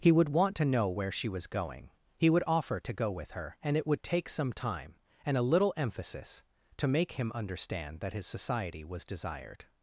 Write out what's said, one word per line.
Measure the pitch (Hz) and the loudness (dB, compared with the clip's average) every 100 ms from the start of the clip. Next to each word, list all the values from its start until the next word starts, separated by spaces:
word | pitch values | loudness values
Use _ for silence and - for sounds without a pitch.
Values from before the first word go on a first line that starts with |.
He | 170 | 8
would | 160 151 | 8 6
want | 147 190 | 4 2
to | 196 | 2
know | 147 127 101 | 2 4 2
where | 92 98 | 0 -2
she | - 113 | -2 -4
was | 92 - | -4 -4
going, | 104 82 65 - _ _ _ | -4 -4 -8 -16 _ _ _
he | 165 | 4
would | 170 - | 6 4
offer | 160 - 92 | 0 0 -4
to | - | -4
go | 104 110 | -2 -2
with | 90 71 | -2 -6
her, | - 73 - | -8 -8 -6
and | 147 147 | 0 0
it | |
would | 156 147 | 2 -2
take | - 175 - | 0 -2 0
some | - 131 | -2 -2
time | - 123 85 67 - _ _ | -2 -4 -4 -8 -18 _ _
and | - 135 | 0 2
a | |
little | 120 170 202 | 4 4 4
emphasis | 165 127 - - - - - _ _ _ - | 2 -4 -4 -8 -8 -10 -14 _ _ _ -2
to | 135 | 2
make | 139 175 | 2 0
him | - 117 | -2 -4
understand | 117 101 90 - 92 73 80 | -4 -6 -6 -4 -6 -6 -6
that | 98 | -6
his | 101 | -4
society | - 101 - 120 90 80 | -4 -2 -2 -2 -4 -8
was | 78 87 | -8 -8
desired. | - 92 90 71 57 50 - _ | -6 -6 -6 -8 -12 -16 -20 _